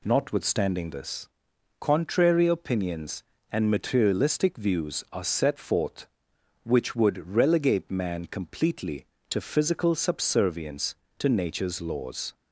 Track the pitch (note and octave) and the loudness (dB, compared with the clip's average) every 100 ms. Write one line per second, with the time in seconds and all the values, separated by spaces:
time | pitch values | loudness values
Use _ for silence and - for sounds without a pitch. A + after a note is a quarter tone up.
0 | G#2 B2+ - G2+ - - G2 F2+ E2 C#2+ | 2 0 2 -2 0 0 0 0 -4 -8
1 | - - - _ _ _ _ _ - D3+ | -10 -12 -14 _ _ _ _ _ 0 0
2 | E3 - F3 E3+ E3+ E3+ - A#2 F#2 E2 | 2 4 4 6 4 2 0 0 0 -4
3 | D#2 - _ _ _ A2 G#2+ G#2 - B2+ | -8 -10 _ _ _ 0 2 2 2 4
4 | G#2+ F#2+ D3 - F#3 - G2+ F2+ D2+ D2 | 4 4 0 2 0 0 0 0 -2 -8
5 | - F2+ F#2 - C#3 - - F2+ D2+ - | -8 -8 -4 0 0 0 -2 0 0 -6
6 | - _ _ _ _ _ A2+ A#2+ - A#2 | -20 _ _ _ _ _ 2 2 2 2
7 | G#2+ F#2 E2+ G#2 C#3+ E3 C#3 G2+ - F#2+ | 2 2 -2 2 4 4 2 0 0 -4
8 | F2+ F2 F2 G2+ E2+ - E3+ - F2+ C#2+ | -2 -4 -6 -8 -8 -2 -2 -2 -6 -8
9 | _ _ _ - - D3+ D3+ - E3+ D#3+ | _ _ _ -6 0 0 0 0 0 0
10 | - - - A#2+ G2 E2 D#2 C#2+ - - | -2 -2 0 2 2 -2 -8 -8 -8 -10
11 | _ _ C#3+ A2 F2 - F#2+ F2 E2 D2+ | _ _ 0 2 0 -2 -4 -4 -6 -6
12 | B1+ - - _ _ | -6 -10 -12 _ _